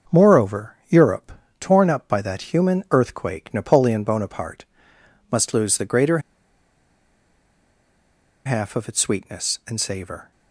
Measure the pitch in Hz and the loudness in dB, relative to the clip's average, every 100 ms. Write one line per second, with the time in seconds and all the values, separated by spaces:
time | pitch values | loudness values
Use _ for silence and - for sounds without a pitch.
0 | _ 170 208 165 98 101 107 _ _ 165 | _ 4 6 6 2 -6 -12 _ _ 4
1 | 131 95 - - _ _ - 190 185 139 | 4 2 -10 -20 _ _ 2 2 4 -2
2 | _ 104 101 95 - 165 180 185 - 135 | _ -6 -4 -10 -4 -2 0 -2 0 0
3 | 120 - 90 90 - 107 - 147 127 110 | 0 -6 -10 -10 -8 -10 2 4 4 0
4 | 104 110 98 - 82 - - _ _ _ | -2 -4 -4 -10 -12 -14 -20 _ _ _
5 | _ _ _ 117 - 117 107 - 98 120 | _ _ _ -4 -2 -2 -2 -4 -2 0
6 | 143 165 - _ _ _ _ _ _ _ | 0 -2 -6 _ _ _ _ _ _ _
7 | _ _ _ _ _ _ _ _ _ _ | _ _ _ _ _ _ _ _ _ _
8 | _ _ _ _ 131 113 104 120 110 - | _ _ _ _ -6 -6 -4 -8 -6 -6
9 | - 101 - 87 - - - 113 - 98 | -4 -4 -6 -10 -8 -8 -10 -8 -8 -8
10 | 90 85 - _ _ | -10 -16 -18 _ _